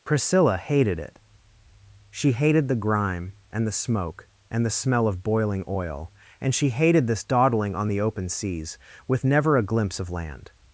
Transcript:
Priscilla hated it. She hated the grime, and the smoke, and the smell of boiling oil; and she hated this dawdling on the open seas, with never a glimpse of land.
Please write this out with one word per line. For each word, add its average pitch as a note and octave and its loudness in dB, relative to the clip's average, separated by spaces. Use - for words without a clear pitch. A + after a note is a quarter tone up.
Priscilla D3 2
hated A2 2
it. - -14
She - 0
hated D3+ 2
the C3 0
grime, G2 0
and A2 -2
the G#2 -4
smoke, G2 -4
and A#2 0
the A2+ -2
smell A#2+ 2
of F#2 -2
boiling G#2+ 0
oil; F2 -6
and C3 0
she C#3+ 0
hated D#3+ 2
this A2+ -2
dawdling A#2 2
on G#2 -2
the G2+ 0
open G2+ -2
seas, E2+ -6
with C3 0
never C#3+ 4
a A#2 2
glimpse G#2 -2
of F2+ -6
land. E2 -10